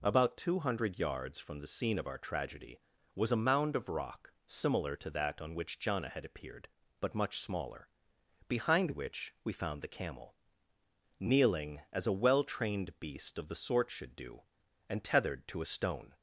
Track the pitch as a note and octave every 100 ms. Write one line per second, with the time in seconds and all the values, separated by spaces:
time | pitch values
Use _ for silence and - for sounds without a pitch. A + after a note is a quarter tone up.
0 | G2+ B2+ B2 - - F3+ C#3 A2+ A2+ E2+
1 | D#2 C2 C2 - - D2 D2 - A2+ G2
2 | C#2 C2+ - D2+ C#2 - A#1 A#1+ _ _
3 | _ - A2 A#2 A#2 C#3 D3+ C#3+ G2 D#2
4 | C2 - - _ - - D3+ A#2 D2 C#2+
5 | - D2+ D2 - D#2 E2 D#2+ - A2 G2
6 | C#2+ D#2+ C#2+ - C2 B1 - _ _ _
7 | G2 G#2+ G#2 - - F2+ B1+ A1+ - _
8 | _ _ _ _ - A#2+ - E3 G2 D2
9 | C2+ - - _ A2+ - E2+ D2 - -
10 | F2+ B1+ A#1 _ _ _ _ _ _ _
11 | _ _ F#2+ C3+ B2+ E2 D2+ D2 - -
12 | A2+ G2 B2 C#3 C#3 - A2 G2+ F2+ -
13 | D#2 C#2 - - D#2 - - B2 A#2+ -
14 | B1 - B1 A1+ _ _ _ _ - G#2+
15 | - D3 F#2+ C2+ - E2+ D#2+ - F#2+ C#2+
16 | G#1+ -